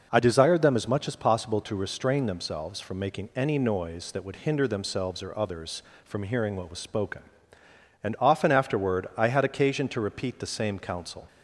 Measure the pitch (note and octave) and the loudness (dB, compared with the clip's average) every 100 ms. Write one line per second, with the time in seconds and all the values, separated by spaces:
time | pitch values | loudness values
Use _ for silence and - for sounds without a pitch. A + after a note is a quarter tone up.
0 | _ A#2+ A#2+ A#2 C#3 F3 D3+ A#2+ G#2 C#3 | _ 4 6 6 6 6 4 4 2 0
1 | - - B2 A2 A#2+ G#2+ - G2 F#2+ - | 0 0 2 2 2 -2 -2 -4 -4 -2
2 | C3 C#3+ A#2+ F2 - D#2+ D#2+ - - F#2+ | 0 0 -2 -4 -6 -6 -8 -10 -8 -4
3 | G2 - G2 - C#3 D3 B2 G2+ E2+ E2+ | -4 -6 -8 -4 0 2 2 0 -2 -8
4 | - G2 F#2+ F#2 D#3+ D3+ C3 G2+ F#2+ G2+ | -8 -8 -8 -6 -2 0 0 0 -2 -2
5 | F#2 F2 F#2+ G#2+ G#2 E2+ D#2+ - - - | -2 -4 -8 -4 -4 -4 -10 -12 -14 -20
6 | _ G#2+ G2 B2+ G#2+ G2 F2+ - - A2 | _ -8 -2 -2 -2 -4 -8 -12 -4 -2
7 | G2+ - - _ _ - - - _ _ | -2 -6 -16 _ _ -20 -20 -20 _ _
8 | G#2 A2 B2+ D#3 E3+ C3+ C3+ A2 F#2+ F#2 | -6 2 4 4 4 4 4 0 2 0
9 | - - A2+ C#3 C3+ - C#3 C3+ C3+ B2 | -2 0 2 2 0 2 2 2 -2 -2
10 | G2+ - B2+ - G2 - G#2+ G2 - F2 | -4 -4 -6 -6 -8 -2 -2 -2 -6 -8
11 | E2+ F#2 - _ | -8 -14 -18 _